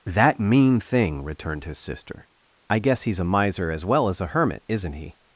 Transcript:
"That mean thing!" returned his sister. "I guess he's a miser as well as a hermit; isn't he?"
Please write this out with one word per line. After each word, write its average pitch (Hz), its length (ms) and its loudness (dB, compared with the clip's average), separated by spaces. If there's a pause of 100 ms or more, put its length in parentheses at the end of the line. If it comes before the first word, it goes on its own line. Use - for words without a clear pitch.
"That 107 340 2
mean 123 400 4
thing!" 87 440 0
returned 76 420 -8
his 76 120 -8
sister. - 500 -10 (420)
"I 113 100 4
guess 127 240 0
he's 98 160 -2
a 92 40 0
miser 95 480 0
as 78 140 -6
well 123 220 2
as 92 140 -2
a 92 60 -4
hermit; 151 400 -2
isn't 95 260 -4
he?" 80 240 -14 (180)